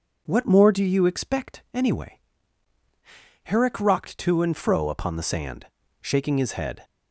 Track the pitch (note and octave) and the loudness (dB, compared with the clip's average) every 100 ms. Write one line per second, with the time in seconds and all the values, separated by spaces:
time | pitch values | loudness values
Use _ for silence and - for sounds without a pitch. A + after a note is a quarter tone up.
0 | _ _ - G#3 - F#3+ G#3 G3 G3 F#3+ | _ _ -4 -2 4 6 6 6 0 2
1 | F3+ F3+ - C4+ - - _ B3 B3+ F3 | 2 0 -6 -6 -6 -20 _ -2 0 -2
2 | - - _ _ _ _ _ _ _ _ | -6 -16 _ _ _ _ _ _ _ _
3 | _ - - _ - G#3+ B3 A#3+ G#3 F#3 | _ -20 -20 _ -4 0 0 0 0 0
4 | - - - E3+ E3+ D#3+ - F2 D2+ D2+ | -4 -6 0 0 0 -2 0 0 0 -4
5 | F#2 E2 - D#2+ C#2+ A#1+ - _ _ _ | -4 -4 -4 -6 -6 -12 -16 _ _ _
6 | - C#3 C#3 C#3 B2+ - D#2 - - _ | -4 -2 0 -2 -2 -4 -8 -8 -18 _
7 | _ | _